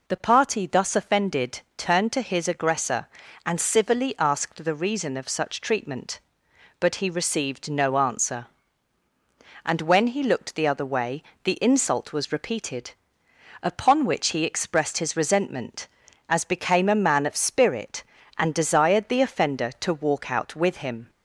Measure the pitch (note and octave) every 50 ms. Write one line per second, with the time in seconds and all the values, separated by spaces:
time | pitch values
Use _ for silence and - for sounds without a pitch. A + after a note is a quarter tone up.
0 | _ _ F#3 - - - A#3 C4 C#4 - - A3 F#3 D#3 - F#3 G3 - - A3
1 | - _ G#3 G3+ G3+ F#3+ E3+ C#3 B2 B2 - - _ _ _ - - - F3 F3+
2 | G#3 A3+ - C4+ A3+ - F#3+ F3 E3 - E3+ - E3 D#3+ E3 - - - B2+ A2+
3 | - _ _ - - - - - _ E3+ F3 E3 - - - A3+ G#3 - A#3 B3
4 | C4 C4+ - - D#3+ D3 C#3+ - - - _ - D#3 D#3+ D#3 D3 E3+ G3+ A3 G3+
5 | - D3 C3 C3 C3 - - - D3+ - - - - - A3+ G3+ - D3 C3 B2
6 | - - - - _ _ _ _ _ _ _ _ - - _ _ - F3 - -
7 | G3 F#3 E3 F3 E3 - - E3 C#3+ C3+ C3 - - - D3 C#3+ C#3 C3+ C3 C#3
8 | C#3 B2+ A#2 - - - C3 A#2+ A#2+ _ _ _ _ _ _ _ _ _ _ _
9 | _ _ _ _ _ _ _ _ _ - - - _ - E3 D#3+ D#3+ D#3+ F3 G3
10 | A3+ A#3+ A#3+ D4 C#4 A#3+ E3 - - - - - D#3 D3 C#3 - C#3+ C3 C#3 B2+
11 | A#2+ A#2+ C3 D#3 _ - _ _ _ F#3 F#3 - - A#3 C4+ C4+ - - C3 A#2
12 | - - - D3+ C#3 - - - - - A3+ A3 - - C3+ B2 - - - _
13 | _ _ _ _ _ _ _ _ - - - - - E3 - - - B3+ C#4 D#4
14 | C#4+ F#3+ C#3+ - - - - D#3+ D#3 - - - - - - D#3+ D3+ - - -
15 | E3+ D3 - E3 D#3 - G3 G3+ G3+ - - C3 A2 - _ - - _ _ _
16 | _ - _ _ _ - E3 E3 - _ F#3 F3 - - F3+ F3+ F#3 G3+ G#3+ G#3+
17 | G3 E3+ D3 C#3+ C#3+ D3 - - - - _ - B3+ G#3 C3+ G#2+ - _ - -
18 | - _ _ - - _ _ - D#3+ E3 C#3+ - D#3 - - D3+ D3+ E3 F#3+ A3
19 | G#3 - B3 B3+ C4+ B3 - - E3+ D3 C#3 B2 A#2+ A#2+ C3 _ - - E3+ C#3+
20 | D3+ D3 C#3+ - - - B2+ A#2 - - - D#3 E3+ F#3 F3+ - C#3+ C3 A#2+ A2+
21 | A#2 _ _ _